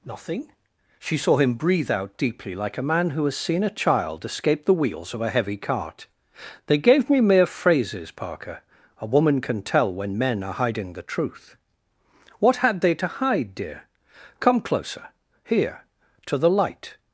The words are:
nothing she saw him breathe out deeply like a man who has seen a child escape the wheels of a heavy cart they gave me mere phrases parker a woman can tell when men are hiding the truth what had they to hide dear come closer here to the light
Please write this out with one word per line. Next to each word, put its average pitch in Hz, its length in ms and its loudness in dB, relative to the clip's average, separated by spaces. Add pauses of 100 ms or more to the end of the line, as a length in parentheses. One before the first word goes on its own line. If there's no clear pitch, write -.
nothing 175 480 -10 (460)
she - 180 -4
saw 147 220 2
him 131 160 4
breathe 147 380 0
out 98 260 -4
deeply 110 400 -6
like 101 220 -6
a 139 120 -4
man 170 200 0
who 147 160 -2
has 139 100 -2
seen 175 280 -2
a 208 60 -2
child 87 540 0
escape 151 400 -2
the 190 100 4
wheels 95 400 -2
of 113 60 -8
a 110 100 -2
heavy 101 280 -2
cart 95 500 -6 (600)
they 151 100 4
gave 240 320 6
me 277 100 4
mere 190 260 6
phrases 113 640 0
parker 85 520 -12 (400)
a 113 40 -6
woman 139 360 4
can 107 200 -4
tell 120 320 0
when 98 240 -4
men 120 240 -2
are 95 120 -6
hiding 110 400 -4
the 87 80 -12
truth - 560 -8 (800)
what 247 200 4
had 214 220 0
they 175 140 4
to 175 140 -4
hide 170 460 -2
dear 82 340 -10 (520)
come - 220 4
closer - 480 -4 (340)
here 175 400 -2 (440)
to 147 100 -2
the 160 120 4
light 190 460 -2 (180)